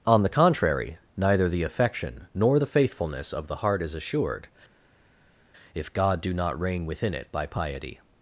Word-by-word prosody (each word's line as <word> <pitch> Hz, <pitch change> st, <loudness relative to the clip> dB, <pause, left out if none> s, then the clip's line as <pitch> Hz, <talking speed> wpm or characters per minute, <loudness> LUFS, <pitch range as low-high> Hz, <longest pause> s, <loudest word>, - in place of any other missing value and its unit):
On 115 Hz, -2 st, +7 dB
the 95 Hz, -, +2 dB
contrary, 155 Hz, -, +3 dB, 0.2 s
neither 95 Hz, -1 st, +3 dB
the 90 Hz, 0 st, -1 dB
affection 80 Hz, -, -2 dB
nor 120 Hz, +9 st, +5 dB
the 145 Hz, -, +3 dB
faithfulness 130 Hz, -, 0 dB
of -, -, -6 dB
the -, -, -5 dB
heart 100 Hz, -3 st, 0 dB
is 80 Hz, -1 st, -5 dB
assured, 80 Hz, -1 st, -3 dB, 1.3 s
if -, -, -7 dB
God 95 Hz, -3 st, +1 dB
do 90 Hz, -1 st, -2 dB
not 85 Hz, -3 st, -2 dB
reign 90 Hz, -1 st, -3 dB
within 80 Hz, -, -3 dB
it -, -, -8 dB
by -, -, -4 dB
piety. 70 Hz, -2 st, -7 dB
95 Hz, 170 wpm, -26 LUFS, 85-110 Hz, 1.3 s, On